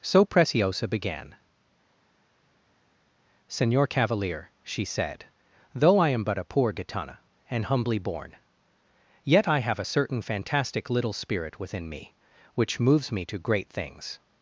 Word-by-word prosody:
So 190 +2 +7
Preciosa 120 - +3
began. - - -5 2.1
"Señor 130 +3 +2
cavalier," 95 -9 -1
she - - -4
said, - - -4 0.5
"though 180 +7 +7
I 165 -5 +5
am 120 -4 0
but 105 -2 -2
a 90 - -5
poor 125 -6 +1
gitana - - -8 0.3
and 115 -4 -2
humbly 120 -4 0
born, 90 - -8 0.9
yet 180 +6 +5
I 150 -1 +4
have 115 -2 -1
a - - -4
certain 135 -4 0
fantastic 125 +6 -2
little 120 -3 0
spirit 85 -6 -5
within 85 -3 -7
me, 75 - -13 0.4
which - - 0
moves 135 +1 +4
me 95 -4 -3
to 105 +2 -7
great 100 +1 -1
things. - - -8
120 Hz, 135 wpm, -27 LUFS, 100-140 Hz, 2.1 s, So